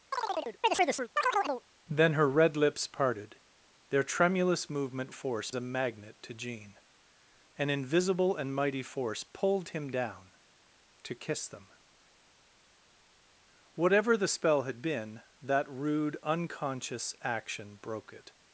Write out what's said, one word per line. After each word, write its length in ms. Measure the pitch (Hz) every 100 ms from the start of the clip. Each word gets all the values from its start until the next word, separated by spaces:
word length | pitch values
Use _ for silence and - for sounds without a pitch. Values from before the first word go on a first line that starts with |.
| _ 523 440 359 247 - 453 381 320 - 240 - 494 415 381 247 _ _ -
Then 240 | 147 160
her 140 | 151 143
red 280 | 143 160 147
lips 300 | 147 147 -
parted. 520 | - 135 107 107 - _ _ _ _ _
Their 140 | 139
tremulous 680 | 135 - 175 185 180 170 -
movement 420 | 143 135 131 131
force 400 | 123 135 113 -
a 60 | 127
magnet 560 | 123 127 131 107 104 -
to 100 | -
Jean. 460 | 113 123 117 104 98 _ _ _ _ _ _ _ -
An 100 | 143
invisible 680 | 143 127 165 185 180 185 160
and 180 | 135
mighty 280 | 135 143 139
force 400 | 127 - 120 110
pulled 480 | - - 196 196 170
him 200 | 160 143
down 400 | 127 117 95 92 _ _ _ _ _ _ _
to 120 | -
kiss 340 | 120 - 151 -
them. 200 | 104 95 - _ _ _ _ _ _ _ _ _ _ _ _ _ _ _ _ _ _ _
Whatever 420 | - 175 202 214 226
the 120 | 190
spell 340 | - 170 147
had 180 | 127 117
been, 400 | 151 131 110 110 - _
that 260 | 127 139 143
rude, 480 | 131 147 151 151 147
unconscious 920 | 151 165 170 - 143 131 - 120 - -
action 540 | 131 113 - - 104 104
broke 320 | - 110 -
it. 200 | 110 - _ _